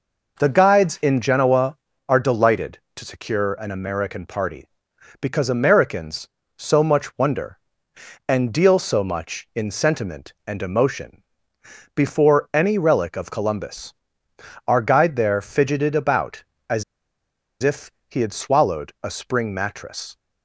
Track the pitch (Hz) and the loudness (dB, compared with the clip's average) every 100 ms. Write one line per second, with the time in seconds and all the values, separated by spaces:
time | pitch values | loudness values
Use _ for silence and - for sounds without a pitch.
0 | _ _ _ _ 143 131 196 202 185 - | _ _ _ _ 2 6 6 6 2 0
1 | 147 135 110 131 131 127 131 - _ _ | 0 0 2 2 4 2 0 -6 _ _
2 | - 131 131 113 113 101 76 - _ - | 0 2 2 4 4 2 -4 -12 _ -20
3 | - - - 107 101 101 107 95 95 98 | -18 -16 -6 -4 -2 -4 -8 -8 -6 -4
4 | 98 98 82 101 92 73 - _ _ _ | -4 -6 -8 -6 -6 -6 -20 _ _ _
5 | - _ 135 156 127 120 139 202 131 95 | -20 _ -4 -2 -2 0 4 4 2 -4
6 | 78 - - _ _ _ - 151 156 147 | -10 -14 -16 _ _ _ 0 2 4 0
7 | - - 139 107 - _ _ _ _ _ | -2 -4 -2 -2 -8 _ _ _ _ _
8 | - - - 131 123 110 190 185 - 113 | -20 -12 -2 0 0 2 4 4 2 -2
9 | 95 85 85 - - 117 107 - 156 156 | 0 -6 -8 -14 -10 -8 -6 -2 0 0
10 | 101 73 - _ - 101 95 101 135 - | -6 -8 -14 _ -12 -8 -2 2 2 0
11 | - _ _ _ _ _ - - _ - | -14 _ _ _ _ _ -20 -20 _ -2
12 | 143 - 151 143 - 151 190 214 160 123 | -2 4 4 4 2 0 0 0 2 0
13 | 85 95 87 - 107 104 73 - - _ | -2 -8 -10 -4 -4 -4 -8 -12 -18 _
14 | _ _ _ _ - - - 123 110 135 | _ _ _ _ -20 -12 0 0 4 4
15 | 170 127 107 101 - - 139 143 147 147 | 4 2 0 0 -2 0 0 0 0 0
16 | 139 123 65 - _ _ _ 113 104 _ | 0 0 -2 -12 _ _ _ -6 -6 _
17 | _ _ _ _ _ _ 139 - - _ | _ _ _ _ _ _ -2 -2 -16 _
18 | _ 139 110 - - 135 120 80 73 _ | _ -4 -4 -6 0 2 2 -2 -8 _
19 | 101 - - 123 113 95 101 - - - | -12 -12 -4 -4 -2 -4 -6 -8 -16 -16
20 | - - _ _ | -16 -20 _ _